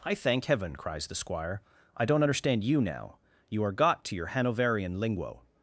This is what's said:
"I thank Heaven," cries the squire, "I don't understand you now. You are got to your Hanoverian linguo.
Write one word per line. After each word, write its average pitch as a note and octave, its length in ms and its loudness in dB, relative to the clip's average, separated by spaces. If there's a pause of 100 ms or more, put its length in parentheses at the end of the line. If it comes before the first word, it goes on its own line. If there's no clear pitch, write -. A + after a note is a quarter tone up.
"I G3+ 120 0
thank B2+ 300 2
Heaven," G2 300 0
cries D#2 320 -6
the - 80 -10
squire, F2 460 -4 (340)
"I A#2 100 0
don't D3 180 4
understand C#3 420 2
you C#3 180 2
now. C2 360 -4 (320)
You G#2+ 140 -2
are G2+ 80 0
got D3+ 340 0
to - 100 -6
your E2+ 120 -4
Hanoverian A2+ 720 0
linguo. F2+ 440 -4 (220)